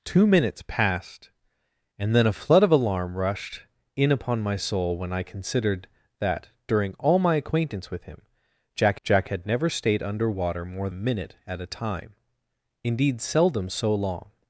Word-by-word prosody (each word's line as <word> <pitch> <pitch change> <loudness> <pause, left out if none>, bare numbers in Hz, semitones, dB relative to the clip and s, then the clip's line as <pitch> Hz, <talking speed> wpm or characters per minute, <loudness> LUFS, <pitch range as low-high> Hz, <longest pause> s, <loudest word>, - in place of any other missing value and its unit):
Two 195 +4 +5
minutes 190 -6 +4
passed! - - -2 0.7
and 105 +3 0
then 120 -1 +7
a 110 - +3
flood 165 - +6
of 210 - +5
alarm 95 - +2
rushed 95 +1 -4 0.3
in 140 +1 +3
upon 120 -4 0
my 100 -1 -1
soul 90 -3 -2
when 90 0 -6
I 95 - -2
considered 100 0 -3 0.3
that, - - -2 0.2
during 105 -5 0
all 165 +7 +4
my 175 -3 +3
acquaintance 150 - -2
with - - -8
him, - - -17 0.5
Jack - - +2
Jack 95 -1 +2
had 100 0 -6
never 120 +9 +1
stayed 110 -9 0
under 105 +3 -1
water 90 -4 -3
more 95 +2 -6
a 95 +2 -11
minute 120 -6 -3
at 90 0 -7
a 90 - -8
time 105 0 -7 0.7
indeed, 120 +1 0
seldom 155 - +2
so 105 +3 0
long. 100 0 -4
105 Hz, 170 wpm, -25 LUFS, 95-130 Hz, 0.7 s, then